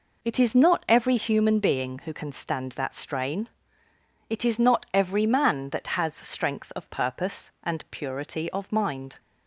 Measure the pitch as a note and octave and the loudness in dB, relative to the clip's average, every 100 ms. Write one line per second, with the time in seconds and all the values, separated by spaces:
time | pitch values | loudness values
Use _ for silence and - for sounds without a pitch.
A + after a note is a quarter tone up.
0 | _ _ A#3 A#3+ A#3+ B3 D#4+ F4 - A#3 | _ _ -4 2 4 6 6 4 4 4
1 | B3 B3+ - G#3+ A3 G#3+ G3 C3 B2+ C3 | 4 0 2 2 4 2 2 0 -2 -6
2 | - D3+ D3+ - - C#3 C3 - C3 - | -8 -8 -8 -8 -4 -4 -4 -4 -6 -6
3 | - C#3 C3 E3+ A3+ _ _ _ _ _ | -6 -4 -4 -4 -6 _ _ _ _ _
4 | _ _ _ A3 A#3+ A3 A#3+ B3 - G3 | _ _ _ -2 0 4 4 4 2 0
5 | F3+ G3 G#3+ C4 C#4 C#3+ C#3 D#3+ - - | 2 0 2 4 2 0 -4 -6 -4 -2
6 | D#3+ - - - D3+ C#3 - F3 - - | -2 -4 -10 -4 -4 -4 -8 -10 -8 -2
7 | B2+ - F#3+ - - _ - E3 - - | -2 -2 -4 -4 -12 _ -4 -4 -8 -8
8 | C#3 C3 D3 E3 E3 G3 G3 G#3+ G3 C3+ | -6 -6 -6 -6 -4 -6 -2 -2 -2 -4
9 | C3+ - _ _ | -10 -14 _ _